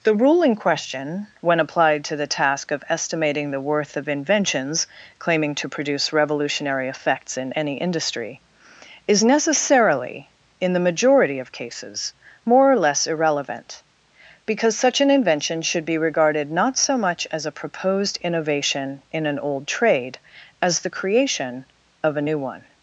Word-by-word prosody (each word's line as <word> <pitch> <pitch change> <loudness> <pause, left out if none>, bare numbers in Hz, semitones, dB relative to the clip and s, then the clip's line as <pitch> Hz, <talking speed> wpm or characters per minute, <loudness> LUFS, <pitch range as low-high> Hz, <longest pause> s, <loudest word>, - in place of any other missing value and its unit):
The 220 - +4
rule 285 +10 +5
in 275 -9 +4
question 170 -1 -3
when 170 0 +3
applied 155 -1 +2
to 160 - -4
the 145 -1 -2
task 140 +1 0
of 145 -2 -3
estimating 155 -3 -2
the 135 0 -4
worth 150 +1 -3
of 150 0 -6
inventions 155 0 0 0.3
claiming 155 -3 0
to 155 +2 -4
produce 145 -2 -2
revolutionary 145 -3 -1
effects 130 0 -3
in 130 -1 -6
any 145 0 -4
industry 170 -3 -4 0.7
is 210 +1 +5
necessarily, 285 -2 +3 0.3
in 185 0 0
the 180 0 +1
majority 180 - +4
of 125 - -11
cases, 105 -3 -8 0.3
more 265 +3 +6
or 260 - +5
less 145 -1 +2
irrelevant, 155 -3 -2 0.6
because 220 +1 0
such 255 +1 +3
an 280 - +5
invention 165 - +2
should 165 0 -1
be 165 -1 0
regarded 155 -2 +1
not 185 +11 0
so 275 -3 +3
much 180 -5 -1
as 160 -1 -5
a 150 - -8
proposed 190 +5 -3
innovation 145 -5 -2
in 160 -1 -4
an 145 -1 -2
old 140 -1 -5
trade 130 - +1 0.4
as 175 -2 +2
the 185 - -7
creation 190 - -1 0.4
of 155 -1 0
a 150 0 -2
new 155 +1 -1
one. 130 -4 -9
155 Hz, 155 wpm, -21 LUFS, 145-190 Hz, 0.7 s, more